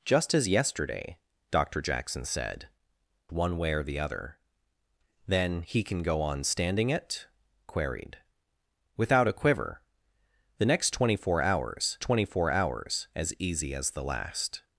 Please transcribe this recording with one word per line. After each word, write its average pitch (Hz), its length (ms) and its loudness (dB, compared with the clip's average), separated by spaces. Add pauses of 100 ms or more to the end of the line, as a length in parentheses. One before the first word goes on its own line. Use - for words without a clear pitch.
"Just 147 280 2
as 139 140 2
yesterday," 82 720 0 (320)
Doctor 76 300 2
Jackson 64 440 -4
said. 50 440 -6 (640)
"One 85 260 0
way 82 140 0
or 76 120 0
the 71 160 -4
other." 71 400 -6 (840)
"Then 90 360 2
he 104 220 0
can 90 180 -2
go 80 200 2
on 71 220 -2
standing 98 460 2
it?" - 380 -4 (400)
Queried. - 500 -4 (800)
"Without 120 300 4
a 104 60 2
quiver. - 500 0 (760)
The 107 80 2
next 143 260 2
twenty 117 260 2
four 85 240 0
hours 67 580 0
twenty 113 260 2
four 85 240 0
hours 73 640 -2
as 78 240 -4
easy 78 360 -2
as 67 180 -2
the 67 120 -6
last. 60 580 -6 (160)